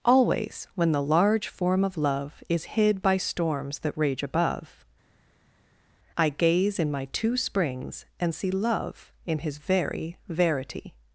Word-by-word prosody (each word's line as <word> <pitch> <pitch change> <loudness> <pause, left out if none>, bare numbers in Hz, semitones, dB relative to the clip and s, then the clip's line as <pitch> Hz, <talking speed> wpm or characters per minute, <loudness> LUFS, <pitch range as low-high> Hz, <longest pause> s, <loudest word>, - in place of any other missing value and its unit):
Always 245 -3 +3
when 170 -4 +2
the 145 -1 +1
large 195 +9 +3
Form 185 +1 +1
of 195 -1 -1
Love 140 -2 -2
Is 170 -1 +1
hid 210 -3 +2
by 190 0 +4
storms 150 -6 -2
that 155 -1 -4
rage 145 -3 0
above, 145 - -2 1.3
I 165 -2 +3
gaze 175 +7 +3
in 155 -3 +1
my 135 -1 -3
two 225 - 0
springs 150 - -2
and 170 -2 0
see 190 - -1
Love 215 +4 -2
in 160 -3 -1
his 150 -1 -5
very 170 +1 -1
verity. 155 -7 -1
170 Hz, 145 wpm, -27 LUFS, 145-190 Hz, 1.3 s, by